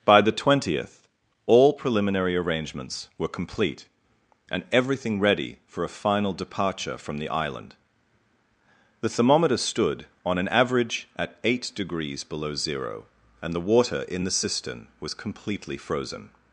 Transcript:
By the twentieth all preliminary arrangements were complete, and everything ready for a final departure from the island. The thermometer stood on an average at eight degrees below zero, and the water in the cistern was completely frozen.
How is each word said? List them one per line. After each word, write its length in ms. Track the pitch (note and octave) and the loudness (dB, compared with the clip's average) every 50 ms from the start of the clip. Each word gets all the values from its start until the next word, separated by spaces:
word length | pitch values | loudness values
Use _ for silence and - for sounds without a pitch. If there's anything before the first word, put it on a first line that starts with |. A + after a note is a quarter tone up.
| _ | _
By 160 | - G#2 G#2 | 8 8 8
the 120 | G#2 A2 | 8 6
twentieth 680 | A2 - - C#3+ C#3+ C#3 - G2 D2+ C2 A#1 - - _ _ _ _ _ _ _ _ _ _ | 0 0 2 2 2 4 2 0 -2 -2 -4 -6 -14 _ _ _ _ _ _ _ _ _ _
all 280 | - A2+ A#2+ C3 D3 D3 | 6 8 8 8 6 4
preliminary 640 | - - C3+ A#2 G#2 G2+ G2+ G2 F#2+ F#2 F2+ F2+ | 2 -2 0 0 2 2 2 0 0 0 0 0
arrangements 720 | F2+ F2 F2 E2 D#2+ D#2 C#2+ - C#2+ C2 B1+ - - - _ _ - | 0 0 0 -2 -2 -4 -8 -10 -12 -10 -10 -12 -14 -14 _ _ -6
were 80 | D#2+ | -6
complete, 580 | - - - F2 - - - G#2+ D#2+ C2 - - _ _ _ _ _ _ _ _ _ _ _ _ - | -6 -4 -6 -8 -8 -2 -2 -2 -2 -2 -8 -16 _ _ _ _ _ _ _ _ _ _ _ _ -8
and 140 | - F#2 - - | -8 -8 -4 2
everything 480 | A#2 B2 B2+ C3 C3+ B2 - A#2 G#2+ G2 | 2 2 2 2 -4 -4 -2 -4 -2 2
ready 400 | G2+ G#2 G2 D#2 C#2+ - - _ _ | 4 2 2 2 -2 -8 -10 _ _
for 160 | _ - F2 E2+ | _ -6 -6 -6
a 120 | E2 - | -6 -6
final 380 | - - G#2+ G2+ G#2 G#2 G2 F2+ | -2 0 0 2 2 0 -2 -4
departure 640 | D#2 F#2 - - - G2 F#2+ F#2 - - - B1+ | -4 -8 -8 -4 -2 -2 -2 -2 -4 -8 -8 -8
from 220 | - - - D#2 D2 | -8 -8 -8 -6 -6
the 100 | D#2 - | -6 -4
island. 460 | - D#2+ D#2 D2 C2 A#1 G#1 G1+ - _ _ _ _ _ _ _ _ _ _ _ _ _ _ _ _ _ _ _ _ _ _ _ _ _ | -2 -2 -2 -4 -6 -10 -14 -16 -20 _ _ _ _ _ _ _ _ _ _ _ _ _ _ _ _ _ _ _ _ _ _ _ _ _
The 80 | - A2+ | -6 -4
thermometer 480 | - - A#2 B2+ C#3+ D#3+ E3+ D3+ B2 | 0 2 4 6 6 4 4 2 2
stood 500 | G#2 - - - - G#2 D#2 C2+ A#1+ - _ _ _ _ | 0 -2 -4 0 0 0 0 0 -4 -10 _ _ _ _
on 140 | F2 F2+ F2+ | -4 -2 -2
an 80 | F#2 | -2
average 600 | - - A#2 B2+ A#2+ B2+ B2 A#2+ A#2 - - - _ _ | 2 2 2 2 4 2 0 0 0 -4 -10 -10 _ _
at 200 | - E2+ - - _ - | -6 -6 -6 -6 _ 0
eight 280 | A2 B2+ B2 - - - | 0 0 0 -4 -10 -6
degrees 480 | - G2+ E2 F2 E2 D#2 C#2+ C#2 C#2 - | -6 -6 -4 -4 -6 -4 -6 -8 -10 -10
below 320 | _ E2 D2+ D2+ D2+ D2+ | _ -8 -6 -4 -6 -4
zero, 500 | C2+ - D#2+ C#2+ C2+ B1+ A1+ G#1+ G#1+ G#1+ _ _ _ _ _ _ _ - | -4 -4 -4 -4 -4 -4 -6 -8 -10 -14 _ _ _ _ _ _ _ -8
and 100 | E2+ E2 | -4 -4
the 140 | F2 E2+ | -4 0
water 340 | G2 A2+ B2 A#2+ - - C#2 C2 | 4 4 4 4 4 -2 -4 -4
in 180 | - E2+ F2+ F#2 | -4 -4 -4 -4
the 80 | F#2 | -2
cistern 560 | - - - - - - - - B1 A#1 A1+ _ _ _ | -2 -2 -2 -4 -4 -6 -8 -8 -12 -12 -14 _ _ _
was 120 | D#2 D2+ - | -12 -12 -10
completely 600 | - - G#2+ - - - A2 G#2 F2 - D#2 C#2 | -10 -10 -10 -10 -8 -6 -6 -6 -6 -6 -10 -10
frozen. 540 | C2+ - - E2 C#2+ C2+ B1+ - G#1+ G#1 G#1+ _ _ _ _ | -10 -6 -6 -4 -4 -4 -8 -10 -14 -16 -20 _ _ _ _